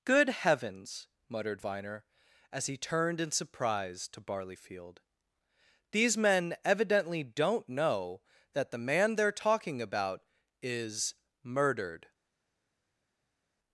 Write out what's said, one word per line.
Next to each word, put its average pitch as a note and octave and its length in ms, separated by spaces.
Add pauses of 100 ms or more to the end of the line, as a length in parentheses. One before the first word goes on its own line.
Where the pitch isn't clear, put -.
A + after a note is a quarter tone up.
"Good C#4 260
heavens!" A#2+ 800 (200)
muttered G#2+ 320
Viner, G2+ 460 (440)
as C3 160
he C#3 120
turned E3 420
in D#3 120
surprise G2+ 760
to - 140
Barleyfield. F#2 760 (920)
"These A3 260
men F#3 480
evidently F#3 580
don't D3+ 460
know A2+ 540 (320)
that C3+ 160
the B2 80
man E3+ 380
they're G#3 140
talking G#3 520
about G2 420 (380)
is" A2+ 540 (260)
"Murdered!" A#2+ 680 (1700)